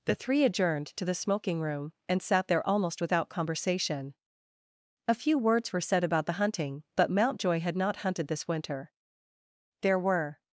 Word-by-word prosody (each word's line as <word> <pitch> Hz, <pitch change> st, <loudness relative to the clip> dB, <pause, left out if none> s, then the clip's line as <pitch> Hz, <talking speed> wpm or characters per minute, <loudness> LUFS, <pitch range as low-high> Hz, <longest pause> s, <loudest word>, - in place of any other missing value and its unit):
The -, -, +2 dB
three 280 Hz, +3 st, +2 dB
adjourned 175 Hz, -, +2 dB
to 185 Hz, -, -6 dB
the 180 Hz, -, 0 dB
smoking 190 Hz, -2 st, -1 dB
room, 150 Hz, 0 st, -4 dB, 0.2 s
and 185 Hz, 0 st, +1 dB
sat 185 Hz, -3 st, +2 dB
there 170 Hz, -3 st, +2 dB
almost 190 Hz, -4 st, +1 dB
without 170 Hz, -1 st, +1 dB
conversation. 160 Hz, -4 st, -2 dB, 0.9 s
A 230 Hz, -, +6 dB
few 305 Hz, +6 st, +2 dB
words 230 Hz, -2 st, +2 dB
were 180 Hz, -, 0 dB
said 180 Hz, 0 st, +2 dB
about 160 Hz, -2 st, +1 dB
the 170 Hz, +3 st, -3 dB
hunting, 155 Hz, -9 st, -1 dB
but -, -, +4 dB
Mountjoy 195 Hz, -5 st, +2 dB
had 175 Hz, +1 st, -2 dB
not 190 Hz, +2 st, 0 dB
hunted 180 Hz, -6 st, -3 dB
this 155 Hz, +1 st, -3 dB
winter. 155 Hz, -5 st, -4 dB, 0.9 s
There 190 Hz, -1 st, +4 dB
were 175 Hz, -6 st, 0 dB
180 Hz, 170 wpm, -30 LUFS, 160-195 Hz, 0.9 s, A